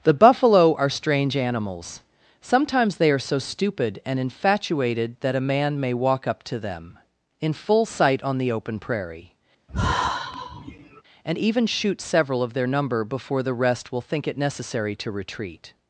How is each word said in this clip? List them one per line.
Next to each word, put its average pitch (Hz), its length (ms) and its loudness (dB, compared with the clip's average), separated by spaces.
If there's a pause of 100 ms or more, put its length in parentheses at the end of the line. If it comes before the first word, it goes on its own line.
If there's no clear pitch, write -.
The 156 120 6
buffalo 202 600 8
are 139 120 2
strange 139 480 0
animals; 107 640 -4 (400)
sometimes 247 560 2
they 156 140 4
are 139 80 2
so 143 180 -2
stupid 131 680 -4
and 131 160 -4
infatuated 127 1000 0
that 131 140 -2
a 131 120 -2
man 143 320 -2
may 127 140 -2
walk 127 320 0
up 117 200 -4
to 127 120 -8
them 87 400 -10 (420)
in 156 140 -2
full 220 320 2
sight 139 380 2
on 135 160 -2
the 127 120 0
open 110 280 -4
prairie, 87 560 -8 (1900)
and 165 120 -2
even 220 300 2
shoot - 340 -2
several 135 440 0
of 113 80 -6
their 123 160 0
number 131 340 0
before 131 400 -4
the 127 120 -2
rest 123 360 0
will 123 100 -4
think 151 280 -4
it 135 100 -6
necessary 120 560 -4
to 113 160 -8
retreat. 98 600 -10 (160)